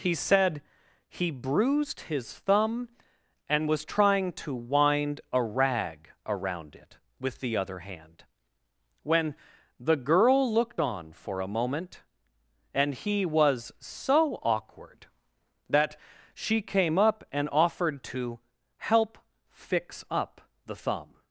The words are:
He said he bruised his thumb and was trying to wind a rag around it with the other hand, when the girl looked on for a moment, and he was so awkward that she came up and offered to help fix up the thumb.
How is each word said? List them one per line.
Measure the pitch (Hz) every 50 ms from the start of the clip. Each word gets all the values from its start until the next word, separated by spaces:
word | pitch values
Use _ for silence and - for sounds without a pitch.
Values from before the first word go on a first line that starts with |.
He | - 185 170
said | 156 - - 208 196 190 185 160 143 _ _ _ _ _ _ _ _ _
he | _ - - 180 170
bruised | 143 127 117 131 139 175 226 269 285 294 294 - - - - -
his | 160 135 117 - -
thumb | - _ - 196 208 220 220 226 240 247 - _ _ _ _ _ _ _ _ _ _ _
and | - 151 151 156 151
was | 156 147 -
trying | - - - 202 202 196 196 190 180 175
to | - - 156 131
wind | 120 120 120 135 143 147 147 147 147 147 147 147 - _ _
a | - 127 120
rag | 110 104 127 131 135 127 110 95 85 80 78 80 - - _ _
around | - 104 95 92 95 90 85 80 76 -
it | 101 - _ - _ _ _ _ _
with | 127 131 - -
the | - 123 110
other | 101 98 101 95 90
hand, | 85 98 92 80 80 80 82 - - _ _ _ _ _ _ _ _ _ _ _ _ _ _ _ _
when | 151 160 165 160 156 143 _ - - - _ _ _ _
the | _ - 143 160
girl | 143 123 127 160 180 214 247 262 269 269 240 214
looked | 220 233 226 - -
on | 151 127 107 90 80 80
for | - - - 113 98 95
a | 95
moment, | 98 104 113 120 123 135 156 180 175 - - _ _ _ _ _ _ _ _ _ _ _ _ _ _ -
and | 135 143 147
he | 135 - - 208 208 202 196
was | 165 151 156 151 143 135 120 - - - _
so | - - - - - - 269 311 320 - - -
awkward | - 117 110 107 - - - - 85 85 - _ - _ _ _ _ _ _ _ _ _ _ _ _
that | _ 143 147 151 147 - _ - - - - - _ _
she | - - - 220 226
came | 202 - - 196 180 160 160 185
up | 208 220 214 _ - _
and | - 143 143 -
offered | - 151 165 170 - - 180 160 147 135
to | - - - 131 123 120 117 - _ _ _ _ _ _ _
help | _ - - 220 226 220 220 - - _ _ _ _ _ _
fix | _ - - - 185 170 - - - - - _
up | 165 160 107 - _ - _ _ _ _ _
the | - 107
thumb. | - - 131 107 87 76 76 _ _ _ _